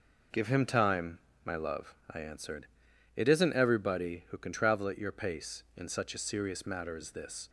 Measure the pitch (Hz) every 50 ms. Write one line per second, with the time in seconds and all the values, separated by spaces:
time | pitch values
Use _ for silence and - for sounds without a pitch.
0 | _ _ _ _ _ _ - 113 107 107 131 135 131 - - 120 107 101 95 90
1 | 85 85 85 - _ _ _ _ _ - 85 82 78 73 73 71 - - - _
2 | _ - - 82 78 78 78 - - - 78 73 - - _ _ _ _ _ _
3 | _ _ _ - 110 127 156 156 180 156 - 127 127 120 117 107 95 101 92 90
4 | 90 87 85 85 - - - - - 90 87 - 113 110 110 101 101 98 92 -
5 | 104 98 - - - 95 82 76 - - - - - _ _ - 87 82 - -
6 | 95 - - - - - - 104 101 98 92 - - 101 95 90 85 85 82 80
7 | 76 - - 87 78 - - - - -